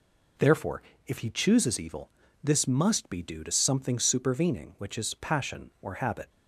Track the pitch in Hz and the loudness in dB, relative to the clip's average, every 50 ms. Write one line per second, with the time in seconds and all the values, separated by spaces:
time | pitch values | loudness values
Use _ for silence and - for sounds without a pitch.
0 | _ _ _ _ _ _ _ - 143 135 156 151 - - - - - - _ _ | _ _ _ _ _ _ _ 4 6 6 6 4 2 -8 -8 -8 -12 -18 _ _
1 | _ - 135 - - 113 - - - 190 220 247 - 127 101 - 82 82 - 73 | _ -8 -6 -6 -6 -6 -4 0 4 6 6 6 4 2 -2 -2 -6 -8 -10 -10
2 | 69 _ _ _ _ _ _ _ - 147 151 135 - 131 127 135 160 214 208 - | -12 _ _ _ _ _ _ _ 0 2 2 2 2 2 2 4 4 2 2 0
3 | - - - 87 85 - 80 80 78 76 - - - 139 135 135 135 131 123 123 | -2 -6 -8 -8 -6 -8 -10 -10 -6 -2 -2 0 2 2 0 0 0 -2 -2 0
4 | - - - 127 - 135 127 123 170 180 131 82 - - - _ 101 - - 120 | 0 0 0 2 0 0 0 2 0 0 0 -2 -6 -14 -12 _ -10 -8 -6 -6
5 | 107 - - _ - - 127 - - - - 67 65 - _ _ - 101 90 - | -6 -6 -6 _ -4 -2 -2 -2 -2 -4 -10 -12 -14 -18 _ _ -12 -10 -8 -4
6 | 135 117 98 - - _ _ _ _ | -2 -2 -2 -4 -10 _ _ _ _